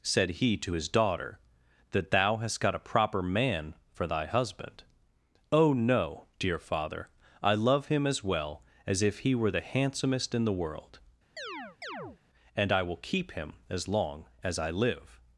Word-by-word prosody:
said 95 - +3
he 105 +4 +1
to 90 - -5
his 80 -3 -2
daughter, - - +1 0.5
"that - - -1
thou 100 +3 +5
hast 115 -1 -3
got - - +2
a - - -3
proper 105 -2 +1
man 90 - 0 0.2
for - - -3
thy 80 -1 -2
husband?" 105 +4 -3 0.7
"Oh, 155 -1 +7
no, 125 0 +1
dear - - 0
father, - - -5 0.3
I 100 +1 +5
love 130 +6 +3
him 145 -1 +2
as 140 -3 0
well 75 -6 -3 0.2
as 100 +1 +1
if 105 0 +2
he 130 +2 +2
were 110 -4 +2
the - - 0
handsomest 135 -1 0
in 115 -1 +1
the 105 - +2
world, 80 -7 -6 1.6
and 100 -1 +1
I 95 - +4
will 85 -1 -5
keep 185 -2 -3
him 75 -2 -9
as 90 0 -4
long 90 -7 -2 0.2
as - - -2
I 80 0 -2
live." 90 - -2
105 Hz, 170 wpm, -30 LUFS, 90-125 Hz, 1.6 s, Oh